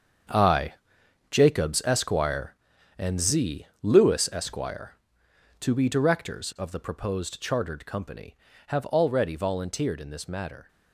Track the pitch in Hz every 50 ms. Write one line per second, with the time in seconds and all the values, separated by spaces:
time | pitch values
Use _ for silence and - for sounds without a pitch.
0 | _ _ _ _ _ - - 107 101 92 80 71 67 - - _ _ _ _ _
1 | _ _ _ _ _ _ - - 143 151 151 - 80 78 78 - - 123 127 -
2 | - - 101 80 73 73 67 69 - - _ _ _ _ _ _ _ _ _ -
3 | 95 92 92 90 87 95 143 160 127 85 71 - - _ _ _ - 101 127 190
4 | 226 127 80 73 - - - 87 - - - - 65 67 - - - - _ _
5 | _ _ _ _ _ _ _ _ _ _ _ _ - 135 120 131 131 127 127 139
6 | 135 160 170 - - - - - - - - - 95 87 87 87 - - 90 -
7 | - 104 95 95 87 - - - - - 135 123 - - 78 76 - - - 101
8 | 95 - 62 53 - - _ _ _ _ _ - _ - - 143 127 - - 160
9 | 170 143 120 131 110 85 80 76 98 98 95 92 92 90 - - 147 131 82 76
10 | 76 71 76 73 - - 90 98 95 - - 67 67 _ _ _ _ _